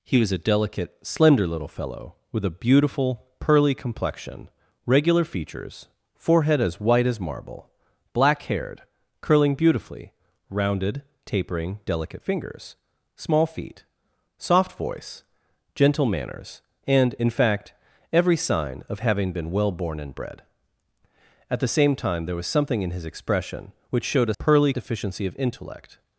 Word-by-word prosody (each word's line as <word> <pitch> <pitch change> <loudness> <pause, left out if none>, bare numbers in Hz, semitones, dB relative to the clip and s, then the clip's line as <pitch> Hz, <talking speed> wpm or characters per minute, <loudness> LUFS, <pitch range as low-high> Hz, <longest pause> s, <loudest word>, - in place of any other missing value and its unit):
He 130 - +3
was 110 -4 +2
a 95 - 0
delicate, 105 -2 -1
slender 145 - +5
little 80 -3 -5
fellow, - - -10 0.2
with 110 - -3
a 100 - -1
beautiful 130 - +2
pearly 145 -2 +5
complexion, 125 -3 -7 0.4
regular 165 +7 +4
features, 90 - -9 0.3
forehead 155 -4 +3
as 90 -7 -1
white 120 +3 +4
as 120 -3 -1
marble, 85 -8 -9 0.4
black - - +3
haired, - - -5 0.4
curling 145 -2 +4
beautifully, 165 +3 0 0.4
rounded, 100 +5 -2 0.2
tapering, 90 0 -4
delicate 80 -1 -5
fingers, - - -6 0.4
small 160 0 +2
feet, 160 - -12 0.5
soft 185 +1 +2
voice, - - -8 0.5
gentle 145 0 +4
manners, 90 - -5 0.3
and, 130 -2 +4
in 120 -2 0
fact, 105 -3 +1 0.4
every 175 0 +5
sign 75 - -2
of 100 +1 -7
having 100 -5 0
been 85 -2 -6
well 105 +2 +1
born 85 -3 -5
and 70 -3 -10
bred. - - -11 1.1
At - - -2
the - - +1
same 145 -2 +3
time 85 -9 -3
there 90 +1 -4
was 85 0 -5
something 140 -8 0
in 90 - -4
his 90 -2 -7
expression 80 - -4 0.2
which 120 -2 -1
showed 125 -5 +2
a 110 - 0
pearly 145 -2 +5
deficiency 110 -5 -5
of 95 - -5
intellect. 130 -3 -7
115 Hz, 140 wpm, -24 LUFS, 95-145 Hz, 1.1 s, slender